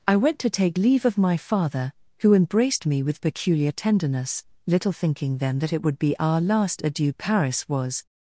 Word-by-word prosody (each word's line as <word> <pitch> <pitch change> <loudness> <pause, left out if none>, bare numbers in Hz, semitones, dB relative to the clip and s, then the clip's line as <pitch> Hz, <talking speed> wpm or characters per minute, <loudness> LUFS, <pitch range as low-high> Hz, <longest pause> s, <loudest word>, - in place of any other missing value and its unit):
I 195 - +5
went 295 +9 +2
to 240 - 0
take 185 -3 0
leave 250 +6 +3
of 220 -4 +1
my 180 -3 +3
father, 145 -8 -2 0.3
who 210 -1 +6
embraced 205 +1 +3
me 140 -2 0
with 150 +2 -3
peculiar 155 -2 0
tenderness, 150 -12 -1 0.2
little 180 +2 +1
thinking 145 -5 -3
then 135 -1 -2
that 160 +2 -3
it 160 - -2
would 150 -3 -1
be 150 -2 +1
our 160 +1 +2
last 200 -1 0
adieu. 145 -1 -1
Paris 165 - -1
was 130 -3 -3
165 Hz, 190 wpm, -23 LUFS, 145-200 Hz, 0.3 s, who